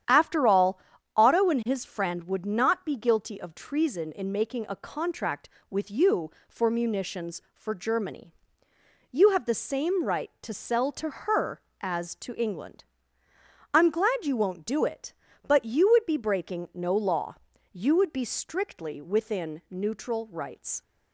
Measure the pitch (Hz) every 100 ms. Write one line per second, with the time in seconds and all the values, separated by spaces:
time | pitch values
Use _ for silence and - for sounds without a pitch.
0 | - 269 330 320 247 185 180 196 _ _
1 | _ - 226 339 381 277 220 262 - -
2 | 185 175 170 190 196 214 269 349 - 262
3 | 240 220 - 196 175 - - 285 311 185
4 | 156 - 196 196 214 247 220 196 - 294
5 | 349 - 185 147 - _ _ 196 - 208
6 | 381 202 160 _ _ - 233 233 233 202
7 | 185 190 170 - _ _ - 196 226 226
8 | 190 - 170 _ _ _ _ _ _ _
9 | _ 254 403 381 233 220 - 269 320 381
10 | 240 170 - _ - 202 - 233 269 -
11 | - - - 427 143 156 _ _ 190 175
12 | 175 - - 233 226 170 90 - _ _
13 | _ _ _ _ _ _ _ 311 339 330
14 | 403 539 320 247 196 175 151 294 196 -
15 | - _ _ _ - 285 226 254 392 466
16 | - 302 208 196 - 175 175 175 175 202
17 | 202 160 - - _ _ _ 180 226 330
18 | 359 269 247 - - 349 415 - 160 143
19 | 156 208 - 202 160 156 _ 180 208 214
20 | - 226 220 165 139 - - - _ _
21 | _